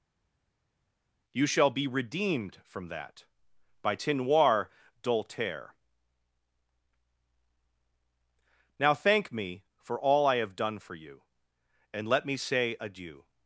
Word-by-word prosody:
You 145 - +2
shall 140 0 +5
be 140 +1 -2
redeemed 135 - -3
from 90 -2 -12
that 85 - -12 0.6
by - - 0
Tinoir 150 +1 +3 0.3
Doltaire. 115 -3 -4 3.0
Now 145 +2 +6
thank 205 +7 +3
me 100 -5 -7
for 120 - -7
all 140 +1 +4
I 135 -3 +4
have 110 -5 -3
done 110 0 -3
for 90 - -14
you, 75 -4 -19 0.7
and 105 +1 -6
let 130 +5 +2
me 140 -1 -3
say 125 -2 0
adieu. 90 -9 -13
120 Hz, 105 wpm, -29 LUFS, 100-140 Hz, 3.0 s, Now